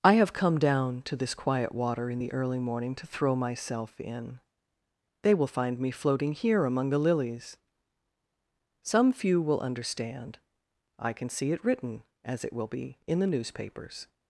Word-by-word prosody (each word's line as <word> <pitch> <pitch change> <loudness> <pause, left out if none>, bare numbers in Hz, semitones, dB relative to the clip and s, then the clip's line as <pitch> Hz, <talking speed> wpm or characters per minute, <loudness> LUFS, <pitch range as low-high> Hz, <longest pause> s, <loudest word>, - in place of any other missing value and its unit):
I 190 - +11
have 210 -3 +6
come 175 -5 +3
down 135 -4 +2
to 145 - -4
this 130 -3 -2
quiet 130 -5 -1
water 120 0 -2
in 120 0 -4
the 120 - -5
early 130 -1 -1
morning 120 +1 -3
to 165 - -11
throw 145 -4 +1
myself 120 -3 -4
in. 120 +2 -9 0.9
They 210 0 +8
will 145 -8 +2
find 125 -1 -2
me 130 0 0
floating 145 +3 +1
here 210 +3 +3
among 130 +1 0
the 145 +1 +3
lilies. 140 -7 0 1.3
Some 240 +4 +6
few 185 -9 +2
will 150 -2 +2
understand. 120 -2 -5 0.6
I 115 - -1
can 125 +3 -7
see 135 +3 -2
it 170 +6 -2
written, 125 - -1 0.2
as 125 -3 -5
it - - -5
will 115 -2 -4
be, 130 +4 -9
in 165 +4 +1
the 195 - +3
newspapers. 135 -11 -5
130 Hz, 170 wpm, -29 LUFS, 120-155 Hz, 1.3 s, I